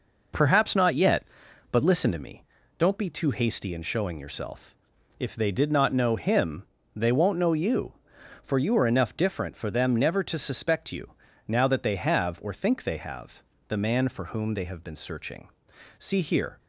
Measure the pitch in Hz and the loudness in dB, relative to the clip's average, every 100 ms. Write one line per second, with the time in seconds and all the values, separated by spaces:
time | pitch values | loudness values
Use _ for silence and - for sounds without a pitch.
0 | _ _ _ - 143 190 220 196 180 139 | _ _ _ 0 4 4 4 2 2 4
1 | 180 90 - - - - _ 120 156 175 | 2 2 -2 -20 -20 -20 _ 2 4 4
2 | 120 82 60 - _ _ _ _ 170 202 | 2 0 -8 -14 _ _ _ _ 0 0
3 | 196 - 156 110 120 - 98 85 82 113 | -6 -2 -2 2 0 0 -2 -6 -4 -2
4 | 98 80 69 - 58 - - _ _ _ | -2 -4 -8 -8 -8 -10 -18 _ _ _
5 | _ _ 127 - 104 95 151 147 139 127 | _ _ -8 -2 -2 2 2 2 2 2
6 | 123 113 - 214 87 78 - _ _ 107 | 0 0 2 2 0 -6 -14 _ _ -2
7 | 113 127 185 180 175 160 180 262 62 - | 0 4 2 2 0 0 0 -2 -4 -14
8 | _ - - - - 135 156 233 120 123 | _ -20 -20 -20 -2 0 2 2 4 4
9 | 120 - 185 - 87 - 110 110 127 117 | 2 0 -2 0 -6 -4 -2 0 2 2
10 | 143 190 - 156 - 135 - 160 - 73 | 2 0 -2 -4 -2 -2 -2 -2 -4 -10
11 | - _ _ _ - 113 131 131 113 95 | -12 _ _ _ -2 2 2 2 0 -2
12 | 127 156 90 87 101 - 202 254 - 80 | 0 0 0 -4 -8 -2 -2 0 -2 -6
13 | 82 65 57 - _ _ _ 104 107 123 | -8 -12 -14 -20 _ _ _ -2 0 0
14 | 127 - 87 113 110 104 87 87 82 76 | 0 -4 -8 -4 -4 -4 -6 -8 -10 -12
15 | - 78 - 53 - _ _ - - _ | -10 -10 -10 -14 -16 _ _ -20 -20 _
16 | - 196 160 127 69 - | -2 -2 2 0 0 -8